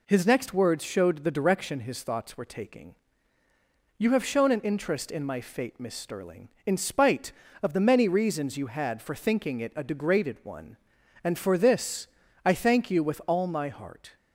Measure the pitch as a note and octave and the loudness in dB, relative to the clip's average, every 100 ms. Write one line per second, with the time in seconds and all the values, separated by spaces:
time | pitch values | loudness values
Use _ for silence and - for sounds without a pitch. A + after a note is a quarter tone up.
0 | - G3+ F3+ C4 - F#3 F#3 D#3+ - - | 4 4 6 4 2 2 4 2 0 2
1 | F3+ D3+ D#3 D3 D3 F#3+ - C#3 A#2 A#2+ | 4 2 -2 0 2 2 -2 -8 -8 -10
2 | - A#2 - - A#2+ - G2+ G#2 F2 - | -6 -6 -6 -14 -14 -12 -12 -14 -20 -20
3 | _ _ _ _ _ _ _ _ _ _ | _ _ _ _ _ _ _ _ _ _
4 | A3+ C4 - C#4+ C#4 A3+ G#3 G3+ - D3+ | 2 2 2 2 4 2 0 -2 -2 -4
5 | - D#3+ C#3 B2+ - - A#2+ - A#2+ - | -4 -6 -4 -6 -8 -8 -8 -8 -12 -10
6 | - G#2 F2 F2 G2+ _ - F#3 - - | -10 -12 -12 -16 -20 _ -4 -2 -2 2
7 | C#4 D3+ - - - - F#3+ E3+ G#3 B3+ | 4 2 -6 -18 -20 -6 -2 2 4 6
8 | A3 F#3 A3 D#3 C#3 C#3+ C3 C3+ C3+ A2+ | 4 2 0 -2 -6 -4 -6 -4 -4 -4
9 | - C#3+ - A3 D#3 B2 A2+ - C3+ D3 | -8 -4 0 0 -2 -6 -6 -8 -8 -4
10 | D3+ G3 D3+ A2 - D#2+ D#2+ A#2 _ _ | 2 2 0 -8 -14 -14 -16 -20 _ _
11 | _ _ E3+ E3+ G3 F3+ A#3 G#3+ - - | _ _ -4 -2 0 4 4 4 -2 -10
12 | - _ _ _ - F3+ A#3 A#3+ - F3+ | -14 _ _ _ 0 2 4 2 2 0
13 | D3+ C#3+ - F3 F#3 D#3+ C#3+ - - - | 0 -4 -2 0 0 -4 -6 -8 -16 -16
14 | - _ _ | -20 _ _